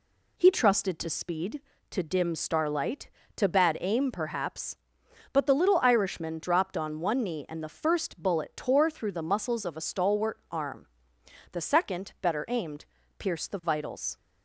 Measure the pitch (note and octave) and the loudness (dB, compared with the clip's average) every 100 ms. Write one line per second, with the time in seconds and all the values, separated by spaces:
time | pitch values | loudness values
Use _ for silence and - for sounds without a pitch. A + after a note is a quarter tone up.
0 | _ _ _ _ F4+ F#4 A3 G3 G3 E3 | _ _ _ _ 6 8 4 4 -2 -4
1 | D#3 - - D#3+ F#3 C#4 _ _ _ - | -6 -6 -6 -4 -4 -6 _ _ _ -4
2 | D#3+ F#3 F3 D#3+ - D#3+ D3+ D3 D3+ C#4 | 0 0 0 -2 -2 0 0 0 -2 -4
3 | - _ _ - F#3+ F#3 F3+ D3 F#3 A3+ | -12 _ _ 0 2 4 4 2 0 0
4 | C#4 F3+ D#3 D#3 C#3+ - - - _ _ | 0 -2 -6 -4 -6 -6 -12 -14 _ _
5 | _ - - C#4 C#4 C#4 F#4 G4 B3 A#3+ | _ -20 0 0 4 4 4 4 4 4
6 | F#3+ - D#3+ D#3+ F3+ F3 F#3+ E3+ D#3 D#3 | 2 -4 -6 -6 0 0 2 -2 -4 -2
7 | F3 C4 G#3 D#3 - E3 D#3 - D#4 E4+ | 0 0 -2 -4 -6 -8 -8 -2 0 0
8 | - - F3 E3 - - - C#4 D#4 - | -2 -4 0 0 -2 -6 2 4 4 0
9 | G#3+ E3+ D#3+ G#3 - A#3 F#3 D3 - - | -4 -4 -2 -2 -2 -4 -4 -6 -6 0
10 | F#3 G#3 A3 - _ E3 D3 A#2+ - _ | 0 2 -2 -6 _ -6 -6 -8 -18 _
11 | _ _ - - - F3 - D4 - F3+ | _ _ -20 -20 -10 -8 2 2 2 -6
12 | G3 _ F3+ D3 - B3 E3 D3 - _ | -8 _ -2 -2 -2 -4 -4 -10 -16 _
13 | _ _ G3 E3 - F#3+ - D#3 C#3 G#2+ | _ _ -4 -4 -6 -4 -2 -2 -4 -8
14 | - - _ _ | -10 -12 _ _